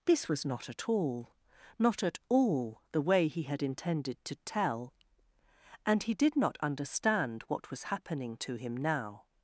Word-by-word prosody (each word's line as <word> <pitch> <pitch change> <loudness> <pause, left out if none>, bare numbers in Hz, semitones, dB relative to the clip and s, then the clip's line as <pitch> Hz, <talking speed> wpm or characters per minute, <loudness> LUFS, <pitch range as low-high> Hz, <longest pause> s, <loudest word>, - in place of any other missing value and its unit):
This 340 - +5
was 150 -3 -1
not 125 -2 -4
at 120 - -8
all, 140 - 0 0.5
not 235 -2 +4
at 175 - 0
all 150 - +3
the 155 - +2
way 180 0 +5
he 165 +1 -4
had 145 +1 -4
intended 140 -1 -2
to 145 - -5
"tell" 130 - -1 0.9
and 215 -1 +4
he 230 0 0
did 295 +6 +4
not 275 - +2
understand 145 - +1
what - - -5
was 135 - -7
happening 140 - -4
to 125 +1 -5
him 120 0 -6
now. 130 -7 -2
150 Hz, 165 wpm, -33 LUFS, 125-200 Hz, 0.9 s, This